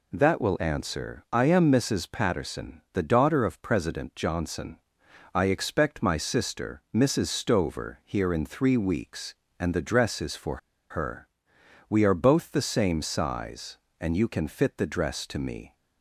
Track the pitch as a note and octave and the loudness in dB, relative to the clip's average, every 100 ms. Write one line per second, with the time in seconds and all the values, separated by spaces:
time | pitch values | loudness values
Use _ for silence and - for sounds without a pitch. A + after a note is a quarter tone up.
0 | _ - D3+ E3+ A2 F#2+ E2 D2 - C#2+ | _ 2 2 4 0 0 0 -2 -4 -8
1 | A#1 A#1+ _ A#2 C3+ F#3 D#3+ C3 - G2+ | -8 -12 _ 2 4 6 6 4 2 -4
2 | - - G2 E2+ C2 - A1 - _ F#2+ | -4 -2 -2 -2 -6 -10 -12 -16 _ -4
3 | D#2 A#2 D3 D#3+ G#2 - - A2 D#2+ - | 4 4 4 2 0 -4 -2 0 0 -6
4 | C2 - F#2 E2 D#2 - - - _ _ | -8 -4 -4 -2 -4 -8 -10 -14 _ _
5 | _ - - F#2 F#2+ F#2+ - - D3+ - | _ -20 -6 0 0 0 -2 0 0 0
6 | G2+ D#2 - B2+ - - A#1 B1 _ A2 | 0 0 -2 -2 -4 -8 -12 -12 _ 2
7 | C3+ - F#2+ - - A2 D2+ B1 A1+ B1+ | 2 2 -2 -4 2 2 2 -4 -10 -14
8 | _ G#2 F#2 E2 D2+ - C3 B2+ F#2+ D2+ | _ -2 0 0 -4 0 2 2 2 -2
9 | A1 - - - _ _ F2 F2 D#2 A#2 | -4 -14 -14 -16 _ _ -2 -2 2 2
10 | A2+ - D#2 - - C2+ _ _ _ - | 2 -2 -8 -6 -8 -8 _ _ _ -6
11 | C2+ B1+ - _ _ _ _ - _ G#2+ | -6 -8 -18 _ _ _ _ -20 _ 2
12 | G2+ F2+ C3 D#3+ - D#3 - - G2 D#2+ | 4 4 4 4 2 -4 -2 0 2 0
13 | - - D2 A#1+ A1+ A1+ - - _ _ | -2 -4 -4 -4 -8 -12 -16 -18 _ _
14 | E2 E2+ A2+ F#2+ D2+ - C3+ - F#2 - | -2 0 0 -2 -6 -2 -2 -2 -4 -2
15 | D2+ - - - C2 A1+ A1+ _ _ _ | -2 -4 -8 -6 -6 -8 -16 _ _ _